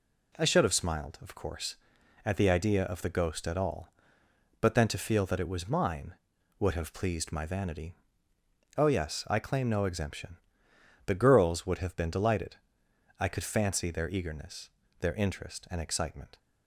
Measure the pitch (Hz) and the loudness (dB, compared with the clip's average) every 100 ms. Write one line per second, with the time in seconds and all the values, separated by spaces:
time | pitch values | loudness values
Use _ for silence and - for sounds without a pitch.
0 | _ _ _ - 160 185 117 - 87 78 | _ _ _ -2 4 6 6 2 0 -2
1 | 71 - - - 80 80 - - _ _ | -6 -14 -18 -10 -10 -8 -10 -12 _ _
2 | _ _ 110 98 101 90 107 98 95 90 | _ _ -4 4 6 6 4 2 0 -4
3 | 90 90 85 - - 87 92 - - _ | -2 0 -2 -2 -4 -2 -2 -4 -14 _
4 | _ _ _ _ _ _ 113 - 110 101 | _ _ _ _ _ _ 2 4 4 2
5 | - 107 95 90 85 92 87 160 127 78 | 0 0 2 -2 -2 -4 -2 -2 -2 -4
6 | 76 - _ _ _ _ 98 85 78 - | -12 -16 _ _ _ _ 0 0 -6 -4
7 | 95 82 - 80 78 92 95 78 80 - | -2 -2 -4 -6 -4 -4 -4 -6 -12 -14
8 | _ _ _ _ _ _ _ - 151 113 | _ _ _ _ _ _ _ 2 2 2
9 | 76 - - 110 - 135 123 104 98 85 | 0 -6 -2 -4 0 -2 0 0 0 -2
10 | 73 - - 85 _ _ _ _ - _ | -6 -8 -14 -18 _ _ _ _ -20 _
11 | - 95 123 123 87 85 - 87 87 - | -4 4 8 8 6 2 -4 -2 -4 -2
12 | 82 95 110 110 - - _ _ _ _ | -2 0 2 0 -4 -14 _ _ _ _
13 | _ _ 92 - - 113 104 - 87 80 | _ _ -4 -4 -2 0 0 0 -4 -4
14 | 80 95 85 76 - - - _ _ _ | -4 -4 -4 -8 -12 -16 -18 _ _ _
15 | 85 107 101 - - - - 87 78 - | -4 0 -2 -2 -12 -14 -8 -6 -4 -4
16 | 82 - - - _ _ | -4 -6 -18 -20 _ _